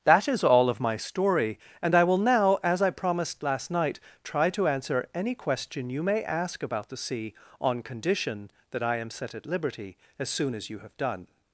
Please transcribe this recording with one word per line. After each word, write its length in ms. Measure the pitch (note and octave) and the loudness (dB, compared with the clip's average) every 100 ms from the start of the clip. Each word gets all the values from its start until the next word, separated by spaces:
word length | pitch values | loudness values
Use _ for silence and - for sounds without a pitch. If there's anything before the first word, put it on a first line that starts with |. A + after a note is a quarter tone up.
"That 240 | - F3 B3 | 8 6 6
is 160 | B3+ | 0
all 260 | D3+ B2 B2 | 6 6 6
of 100 | A2+ | 2
my 180 | A#2+ A2 | -2 -2
story 640 | - - G3 F3 A2 G#2+ - - | -6 -2 2 2 0 -4 -16 -6
and 120 | F3 | 2
I 100 | E3+ | 4
will 140 | F3 F#3 | 6 4
now, 400 | A3 B3 G3 G3 | 4 4 4 2
as 180 | F3 F3 | 2 2
I 80 | F#3+ | 0
promised 540 | - F#3 F3 E3 - | 0 -4 -2 -4 -4
last 260 | D3 C3+ - | -4 -4 -2
night, 300 | F3 D3+ - - - | -2 -2 -4 -16 -18
try 260 | - D3 E3+ | -6 0 0
to 160 | G3 F3 | 2 0
answer 400 | C3+ - C3 - | 0 0 -2 -2
any 220 | E3+ A3 | -6 -4
question 540 | B3 - C3 - D3 B2 | -4 -2 -2 -4 -8 -6
you 120 | C3+ | -4
may 220 | F3+ G#3+ | 0 -2
ask 400 | - D#3+ F3+ - | -2 -4 -4 -6
about 260 | B2+ A2+ - | -6 -6 -6
the 80 | B2+ | -12
sea, 360 | - A#2+ A2 _ - - | -6 -6 -6 _ -20 -2
on 240 | C3+ A#2+ | -2 -2
condition 680 | - A#2+ B2 G3+ - G#2 G2+ _ _ | -6 -4 -2 -2 -2 -6 -12 _ _
that 100 | B2+ | -4
I 160 | A#2 A#2 | -2 -2
am 120 | A2+ | -4
set 240 | - B2 | -8 -10
at 100 | A2+ | -10
liberty 520 | A#2 F3 D3+ A#2 G2 - _ - | -6 -4 -4 -6 -12 -14 _ -10
as 120 | C3 | -6
soon 260 | - C#3+ | -2 -2
as 160 | A2 - | -4 -8
you 100 | G#2+ | -12
have 160 | G#2 - | -14 -4
done." 320 | C3+ F#2+ F2+ _ _ | -4 -4 -10 _ _